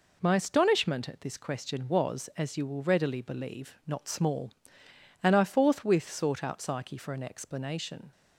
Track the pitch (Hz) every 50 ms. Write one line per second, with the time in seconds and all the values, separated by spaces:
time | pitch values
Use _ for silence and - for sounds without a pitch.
0 | _ _ _ _ - 175 190 196 - - - 294 349 415 440 - - 170 143 127
1 | 123 - - _ - 139 - - - - 139 123 - - 143 131 131 127 165 185
2 | 135 - - 135 - - - - 156 143 - 156 143 135 139 143 139 170 185 175
3 | 156 143 127 127 123 - 131 127 131 127 - 123 131 - - _ _ 151 147 -
4 | _ - - - 165 156 143 135 135 127 _ _ _ - _ - - - - -
5 | - - _ _ - 185 190 202 196 - - 269 269 294 277 - - 208 190 160
6 | - - - - 165 147 139 - - 127 - - - - 139 127 127 - 143 131
7 | - - 139 131 131 123 - - - _ 147 135 135 135 156 165 - - - -
8 | - 143 _ _ _ _ _